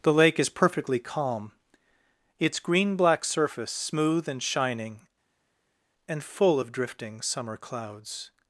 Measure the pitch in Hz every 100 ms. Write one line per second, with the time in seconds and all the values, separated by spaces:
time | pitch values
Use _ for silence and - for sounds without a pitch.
0 | 165 151 160 160 139 - 180 160 135 127
1 | - - 139 113 107 _ _ _ _ _
2 | _ _ _ _ 160 - - 175 202 190
3 | 175 160 - - 147 - 110 - - 151
4 | 156 165 165 131 - 147 131 117 110 107
5 | _ _ _ _ _ _ _ _ _ _
6 | - 156 - - 196 143 117 123 120 -
7 | 113 110 - - 117 110 - 123 107 107
8 | 104 - - _